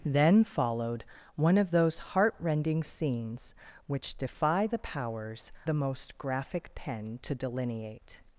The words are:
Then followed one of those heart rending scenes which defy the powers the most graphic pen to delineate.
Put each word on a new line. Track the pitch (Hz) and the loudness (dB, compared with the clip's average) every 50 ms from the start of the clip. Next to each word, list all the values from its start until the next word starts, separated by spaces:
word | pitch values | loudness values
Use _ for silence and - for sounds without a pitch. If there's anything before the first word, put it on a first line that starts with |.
| - | -2
Then | 147 135 143 147 160 190 220 220 | 2 4 6 6 8 8 8 6
followed | - - - 127 117 117 117 117 117 120 117 - - - - - - _ | 4 2 0 0 0 0 -2 -2 -2 -4 -6 -8 -14 -20 -20 -20 -12 _
one | - 151 165 185 | 2 4 4 6
of | 202 202 175 | 4 4 4
those | 165 170 165 165 - - | 4 4 4 4 2 -2
heart | - - - 185 208 226 - - | -12 -2 2 2 2 2 2 -2
rending | 165 160 151 151 147 160 156 160 156 | -2 0 0 0 0 0 0 0 -2
scenes | - - - 165 143 123 117 113 113 113 127 - - - - - - - - _ | -2 -2 -2 0 0 0 -2 -4 -6 -8 -8 -10 -14 -16 -16 -20 -20 -20 -20 _
which | - 139 135 - - - | -6 -6 -4 -4 -6 -6
defy | - 135 123 - - 156 151 165 190 214 | -6 -6 -8 -2 0 2 2 2 2 0
the | 214 233 220 | 0 -2 -4
powers | - - - 147 127 117 113 110 107 110 113 113 - - - - - | -6 -6 -6 -6 -4 -4 -6 -6 -8 -8 -8 -8 -10 -10 -10 -6 -2
the | 160 151 | 0 0
most | 151 139 135 135 - - - - | 2 0 0 -2 -4 -10 -14 -12
graphic | - - 135 131 131 135 - - 175 - - - | -8 -4 -2 -2 -2 -2 -4 -6 -6 -6 -6 -14
pen | - - 160 120 110 107 110 113 123 | -10 -6 -6 -6 -6 -6 -8 -8 -8
to | - - 143 | -6 -6 -4
delineate. | 127 - 127 120 131 127 120 117 113 110 110 110 104 - - - - - - _ | -4 -4 -4 -2 -2 -2 -2 -2 -4 -6 -8 -12 -14 -18 -20 -20 -20 -20 -20 _